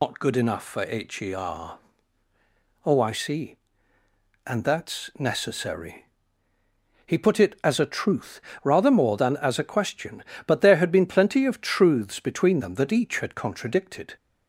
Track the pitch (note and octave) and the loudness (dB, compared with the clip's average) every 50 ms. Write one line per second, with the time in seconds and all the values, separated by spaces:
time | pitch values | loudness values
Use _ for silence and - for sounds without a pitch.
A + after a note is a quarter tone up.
0 | C#3+ - - - - C#3 B2 B2+ A#2 A#2 G#2 F#2 - - - G#2+ G2 - A#2 A2 | -8 -8 -8 -4 -4 -2 0 0 0 0 -2 -4 -8 -10 -8 -8 -8 -6 -8 -10
1 | - - - - A2 F#2+ F#2 F#2+ F#2+ F2 D#2+ D#2+ E2+ E2+ - - _ _ _ _ | -10 -10 -12 -10 -8 -8 -8 -8 -8 -8 -8 -10 -12 -16 -16 -20 _ _ _ _
2 | _ _ _ _ _ _ _ _ _ _ _ _ _ _ _ _ _ E3+ D3 C3 | _ _ _ _ _ _ _ _ _ _ _ _ _ _ _ _ _ 2 2 2
3 | A2+ G#2+ G#2+ - - - D3 D#3+ C3+ F2+ - _ _ _ _ _ _ _ _ _ | 2 0 -4 -6 -6 -6 -6 -8 -8 -12 -16 _ _ _ _ _ _ _ _ _
4 | _ _ _ _ _ _ _ _ _ - B2 A2+ - C#3 D3+ E3 - - - - | _ _ _ _ _ _ _ _ _ -6 -6 -4 -2 -2 -2 -2 -4 -10 -12 -12
5 | - - _ - C#3+ A#2+ - - - A#2 A2 - - F#2 D#2+ E2 E2 E2+ - - | -12 -14 _ -4 -4 -4 -4 -4 -8 -8 -10 -8 -8 -8 -8 -10 -12 -14 -16 -20
6 | _ _ _ _ _ _ _ _ _ _ _ _ _ _ _ _ _ _ _ _ | _ _ _ _ _ _ _ _ _ _ _ _ _ _ _ _ _ _ _ _
7 | _ - E3+ D#3+ - G#3+ G3+ - G#3 - - _ - D#3 C3 - D3+ - - - | _ -4 -4 2 2 2 6 6 4 4 2 _ -2 0 2 2 -2 -2 -2 -4
8 | - G#3 F3+ A#2 - - - - _ - - - _ C#3 C#3+ F3+ G3+ C#4+ C4+ G3 | -2 0 0 -2 -4 -12 -20 -20 _ -20 -20 -6 _ 2 2 4 4 4 4 4
9 | C3+ A2+ G#2 G#2 C3+ B2 C#3+ - D3 C3+ B2 - D3+ - - G#3 G3+ - - - | 4 2 2 2 0 0 0 0 -2 -2 -2 -2 -6 -2 -2 -2 -2 -2 -8 -12
10 | - - - - - - - - - - D#3+ - - G3 F#3+ D#3 F#3 F3 E3 F#3+ | -16 -16 -16 -16 -18 -18 -20 -14 -2 -2 0 6 8 6 8 8 4 4 4 2
11 | F3+ F3+ - F#3+ F#3+ G3+ - C4+ C4+ C4+ - - - - - - G3 F3 D3 A#2+ | 2 4 4 2 2 4 2 0 0 0 -2 -4 -6 -8 2 4 4 6 6 2
12 | G#2 - - - _ B2+ - - - F3+ F#3+ D3+ A#2+ F#2 F#2 A2 C#3 C#3 G#3+ A#3+ | -2 -4 -10 -8 _ -8 -2 2 2 2 2 2 -2 -4 -2 -2 -2 0 0 -2
13 | A#3+ _ - - - - - - - A2+ F#2 - - A#2 - F#3 F#3 _ - - | -2 _ -6 -6 -6 -8 -8 -8 -8 -8 -8 -6 -8 -2 -2 -2 -4 _ -16 -16
14 | E2 - - _ _ _ _ _ _ | -16 -16 -18 _ _ _ _ _ _